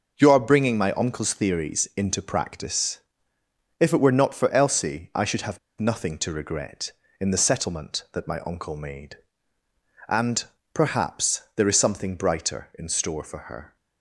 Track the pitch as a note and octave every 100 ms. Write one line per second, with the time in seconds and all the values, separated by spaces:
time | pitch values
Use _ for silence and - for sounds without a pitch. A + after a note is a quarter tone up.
0 | _ _ D3 C#3 A#2+ C#3+ C3+ A2 G2 -
1 | A#2+ - A2 - G2+ E2+ D2+ - - -
2 | G2+ G2 - F#2 - - - - - -
3 | _ _ _ _ _ _ _ _ E3 D#3+
4 | C3+ C3 C#3 - A#2+ C3 C#3 - E2 D2
5 | E2+ - G#2+ A2 G#2+ G2 _ - G#2+ A2
6 | F2+ D#2 - D#2 D2+ D#2 C2+ - - _
7 | _ _ F#2+ F#2 - C3 G#2 E2 D2+ -
8 | - - - D#2 - F2 - D2+ D2 C#2
9 | C#2+ - _ _ _ _ _ _ _ _
10 | - G#2+ A#2+ A#2 - _ _ - D3+ B2
11 | E2+ - - - - - G2+ - A#2 G2
12 | F#2+ F2+ F#2+ E2 - A#1+ - - D#2+ -
13 | F#2 D#2 - D#2 - A#1+ D#2+ _ _ _